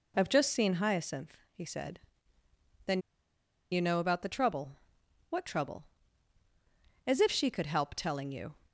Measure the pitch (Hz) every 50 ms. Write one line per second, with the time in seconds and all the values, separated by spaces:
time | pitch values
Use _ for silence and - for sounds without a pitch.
0 | _ _ _ 202 185 185 - 277 294 - - - 220 196 185 170 202 214 202 170
1 | - - - 135 151 - - - _ _ _ - 170 - - 143 143 147 175 -
2 | - _ _ _ _ _ _ _ _ _ _ _ _ _ _ _ - - 190 185
3 | - _ _ _ _ _ _ _ _ _ _ _ _ _ 180 180 175 175 175 170
4 | 170 180 175 175 - 190 - - 269 233 175 139 143 135 139 _ _ _ _ _
5 | _ _ _ _ _ _ 320 370 - - - 165 143 - - - 151 - _ _
6 | _ _ _ _ _ _ _ _ _ _ _ _ _ _ _ _ _ - _ _
7 | _ - 269 254 415 427 - - 294 262 - - 160 147 160 156 143 - - -
8 | - 170 147 139 139 139 139 107 92 135 147 _ _ _